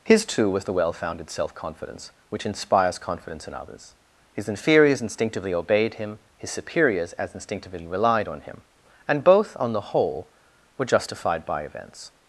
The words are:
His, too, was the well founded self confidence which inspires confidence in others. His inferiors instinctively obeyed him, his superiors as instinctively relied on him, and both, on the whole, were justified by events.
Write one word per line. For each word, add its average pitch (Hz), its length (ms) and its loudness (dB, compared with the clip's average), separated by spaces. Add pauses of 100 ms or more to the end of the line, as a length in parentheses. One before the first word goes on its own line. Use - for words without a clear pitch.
His, 220 220 6
too, 107 240 2
was 95 160 0
the 104 80 -4
well 85 200 2
founded 85 360 -8
self - 240 -6
confidence - 580 -12 (180)
which - 160 -8
inspires 98 520 2
confidence 82 500 -10
in 73 60 -12
others. - 400 -16 (400)
His 104 140 -8
inferiors 143 540 4
instinctively 107 520 -4
obeyed 104 420 2
him, 107 240 -10 (180)
his - 120 -12
superiors 113 640 0
as 92 200 -6
instinctively 90 520 -10
relied 101 440 2
on 78 140 -10
him, - 200 -18 (460)
and 147 160 0
both, 196 360 6
on 117 140 0
the 101 160 -4
whole, 87 400 0 (480)
were 131 80 -2
justified 95 600 0
by 76 180 -4
events. - 480 -16 (160)